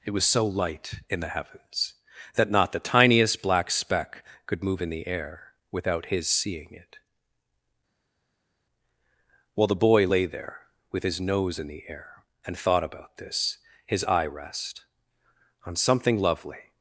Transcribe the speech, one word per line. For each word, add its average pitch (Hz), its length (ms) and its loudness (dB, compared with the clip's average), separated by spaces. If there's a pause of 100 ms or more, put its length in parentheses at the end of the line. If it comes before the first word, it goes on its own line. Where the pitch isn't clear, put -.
It 104 60 -6
was 98 140 0
so 113 200 4
light 92 640 -4
in 92 100 -2
the 82 100 -6
heavens - 640 -8 (420)
that 107 140 2
not 98 220 4
the 87 80 -4
tiniest 120 640 6
black 92 280 2
speck - 540 -4 (220)
could 87 180 -4
move 95 180 -2
in 87 80 -4
the 80 180 -8
air 80 460 -8 (180)
without 87 360 -4
his 87 220 -2
seeing 82 420 -4
it. - 280 -20 (2500)
While 107 140 4
the 101 80 2
boy 107 320 6
lay 92 200 2
there - 420 -12 (240)
with 92 120 -4
his 90 160 -2
nose 92 400 -2
in 76 80 -8
the 76 200 -14
air - 360 -16 (220)
and 87 120 -8
thought 90 260 2
about - 340 -14
this, - 420 -6 (260)
his 101 200 -2
eye 85 240 0
rest - 580 -12 (800)
on 87 120 -10
something 127 420 2
lovely! 82 600 -2